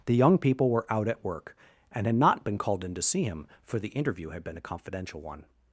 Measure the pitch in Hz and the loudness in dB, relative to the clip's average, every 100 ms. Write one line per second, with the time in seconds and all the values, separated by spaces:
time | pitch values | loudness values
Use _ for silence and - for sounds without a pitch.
0 | - 120 135 185 135 131 131 113 - 110 | 2 6 6 6 4 2 2 2 0 -2
1 | 107 117 95 80 - - - _ _ 120 | 0 -4 -6 -8 -12 -20 -20 _ _ -4
2 | 107 117 160 - - 101 - 98 92 90 | 0 4 4 4 -2 -4 -2 -2 -4 -4
3 | - 185 135 80 71 - - 117 104 131 | -2 0 -2 -4 -12 -20 -8 -6 -4 -4
4 | 143 87 80 85 82 82 - 85 - 95 | -4 -4 -10 -10 -12 -12 -10 -12 -8 -8
5 | 92 78 76 73 - _ _ | -8 -10 -12 -14 -18 _ _